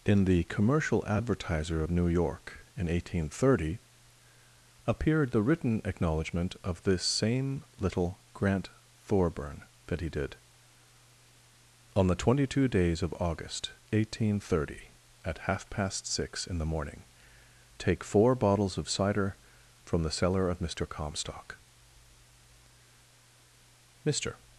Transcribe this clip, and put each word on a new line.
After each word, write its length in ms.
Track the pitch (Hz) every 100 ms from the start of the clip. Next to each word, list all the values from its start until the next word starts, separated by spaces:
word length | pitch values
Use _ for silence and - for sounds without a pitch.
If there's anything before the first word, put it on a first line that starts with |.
In 220 | - 101
The 200 | 95 90
Commercial 600 | 82 - 104 151 - 110
Advertiser 760 | - 107 117 95 - 80 80 80
of 100 | 78
New 160 | 87 87
York, 580 | 85 78 76 - - - -
in 100 | 82
eighteen 420 | 85 - 90 76
thirty, 500 | - 131 120 78 104 - - - - - - - - - - -
appeared 460 | 113 156 156 139
the 100 | 117
written 400 | 107 165 131 113
acknowledgement 720 | 98 - 87 80 80 87 90 -
of 200 | 95 87
this 200 | 101 90
same 600 | - - 110 127 135 139 - -
little 420 | 95 - 87 87 -
Grant 340 | - 98 98 - - -
Thorburn 680 | - - 101 87 76 71 73 - - -
that 140 | 85
he 100 | 82
did, 260 | 78 69 - - - - - _ - _ _ - - _ _ _ _ -
on 140 | - 92
the 60 |
twenty 360 | 87 - 139 135
two 180 | 139 135
days 320 | 101 87 80
of 140 | 85 -
August, 520 | 87 78 - - - - -
eighteen 480 | 107 110 - 110 104
thirty, 500 | - 85 69 64 - - _ -
at 220 | - - -
half 200 | 95 -
past 340 | - 98 -
six 400 | - - 71 -
in 140 | - 87
the 80 | 80
morning, 380 | 78 71 - - - - - - - - -
take 260 | - 85
four 300 | - 104 120
bottles 420 | 127 101 101 98 -
of 140 | 76
cider 480 | - 98 104 98 - - - - -
from 180 | - 87
the 80 | 78
cellar 380 | - 90 95 92
of 120 | 85
Mister 240 | 85 -
Comstock. 720 | 82 - 76 80 - - - - - - - - - - - - - - - - - - _ - _ _ _ - - - _ _
Mister. 360 | 151 143 - - -